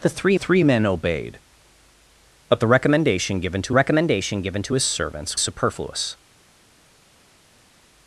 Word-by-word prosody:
The 175 - +2
three 190 +3 +1
three 180 -1 +3
men 120 -7 +3
obeyed. 90 -4 -4 1.1
But - - +2
the 115 - +1
recommendation 130 - +2
given 95 +2 -4
to 125 +7 -3
recommendation 135 - +1
given 100 +2 -5
to 130 +7 -3
his 130 - +2
servants - - -3
superfluous. - - -3
125 Hz, 120 wpm, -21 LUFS, 100-155 Hz, 1.1 s, three